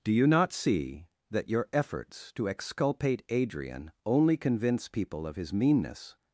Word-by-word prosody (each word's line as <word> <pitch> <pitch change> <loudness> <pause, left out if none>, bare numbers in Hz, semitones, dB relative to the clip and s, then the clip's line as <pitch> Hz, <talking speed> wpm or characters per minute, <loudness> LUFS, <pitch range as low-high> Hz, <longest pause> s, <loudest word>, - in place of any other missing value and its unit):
Do 110 - 0
you 120 +5 +5
not 160 +4 +6
see 70 +4 -1 0.2
that - - -3
your 115 +2 -1
efforts 145 -1 -4
to - - -3
exculpate 140 -2 -1
Adrian 75 - -3
only 155 +8 +5
convince 120 -4 0
people 80 -8 -5
of 75 - -10
his 90 -3 -7
meanness? 135 +9 +1
120 Hz, 150 wpm, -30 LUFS, -, 0.2 s, not